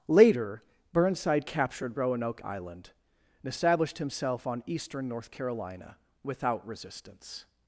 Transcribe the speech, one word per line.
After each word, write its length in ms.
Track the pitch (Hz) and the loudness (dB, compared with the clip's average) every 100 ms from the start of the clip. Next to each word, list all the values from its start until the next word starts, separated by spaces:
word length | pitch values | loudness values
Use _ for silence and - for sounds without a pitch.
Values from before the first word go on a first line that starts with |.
| - | 4
Later, 560 | 165 233 123 107 107 _ _ _ | 8 8 8 -4 -8 _ _ _
Burnside 520 | 170 180 180 175 147 | 2 4 2 2 0
captured 520 | 139 160 131 - 127 117 | 0 -2 -2 -2 -6 -2
Roanoke 440 | 127 123 117 113 | -2 0 -2 -6
Island, 460 | - 98 87 87 - _ _ _ _ _ | -8 -8 -10 -14 -18 _ _ _ _ _
and 100 | 131 | -10
established 460 | - 170 170 160 - | 0 4 4 2 -2
himself 480 | 147 - 135 123 135 | -6 -4 -2 -2 -4
on 160 | 123 - | -6 -6
eastern 420 | 160 - 139 131 | -8 -6 -8 -6
North 220 | 117 107 | -6 -10
Carolina 680 | - 127 117 92 92 - - _ _ | -8 -6 -4 -8 -10 -16 -20 _ _
without 440 | 139 131 131 110 101 | -10 -2 -2 -2 -6
resistance. 800 | 104 92 - - 98 - - - _ | -12 -12 -16 -18 -20 -18 -18 -20 _